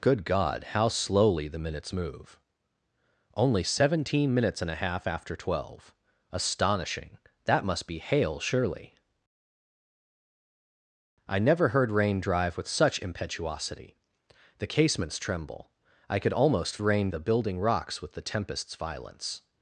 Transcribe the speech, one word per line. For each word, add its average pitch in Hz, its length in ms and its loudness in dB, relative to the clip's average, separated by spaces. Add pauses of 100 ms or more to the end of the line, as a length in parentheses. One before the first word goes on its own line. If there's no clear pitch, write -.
Good 127 240 4
God, 95 460 2
how 110 160 4
slowly 98 600 4
the 76 120 -6
minutes 78 340 -6
move! - 480 -6 (960)
only 110 300 2
seventeen 147 680 0
minutes 120 280 0
and 85 100 -2
a 80 80 -6
half 90 280 -4
after 85 280 -4
twelve! - 580 -6 (380)
Astonishing! - 880 -2 (260)
that 127 220 4
must 90 200 -2
be 82 140 -8
hail 87 400 0
surely! - 560 -2 (2250)
I 98 120 0
never 151 300 4
heard 123 220 2
rain 104 300 4
drive 87 340 0
with - 140 -8
such - 320 2
impetuosity. - 960 -8 (600)
The 104 80 -6
casements 117 520 0
tremble. 82 520 -6 (380)
I 101 100 0
could - 140 2
almost 113 480 2
rain 104 300 2
the 82 140 -4
building 107 360 0
rocks 101 440 -2
with 87 100 -12
the - 100 -10
tempest's - 540 -6
violence. 65 680 -10 (180)